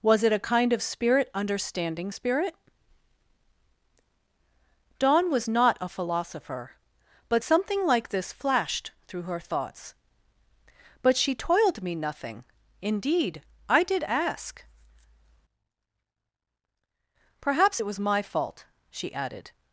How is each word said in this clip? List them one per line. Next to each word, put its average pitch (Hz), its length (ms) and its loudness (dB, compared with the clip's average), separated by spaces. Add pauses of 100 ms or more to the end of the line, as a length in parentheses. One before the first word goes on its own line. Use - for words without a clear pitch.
Was 220 220 4
it 220 100 4
a 208 60 0
kind 240 340 2
of 220 80 -2
spirit 247 520 0
understanding 190 760 -4
spirit? 262 460 -4 (2500)
Dawn 320 340 4
was 254 160 0
not 233 320 4
a 180 100 -6
philosopher, 165 840 -6 (560)
but 233 180 0
something 392 420 0
like 240 240 2
this 190 240 -4
flashed - 600 -2 (140)
through 180 160 -8
her 170 180 -6
thoughts. - 540 -6 (1080)
"But 254 140 6
she 262 180 0
toiled 359 480 2
me 175 120 -4
nothing. 139 500 -6 (360)
Indeed, 214 600 -2 (260)
I 262 140 4
did 381 220 0
ask. - 600 -6 (2750)
Perhaps 302 400 2
it 208 80 -2
was 202 120 -4
my 202 240 0
fault," - 440 -4 (240)
she - 240 -10
added. 123 380 -8 (200)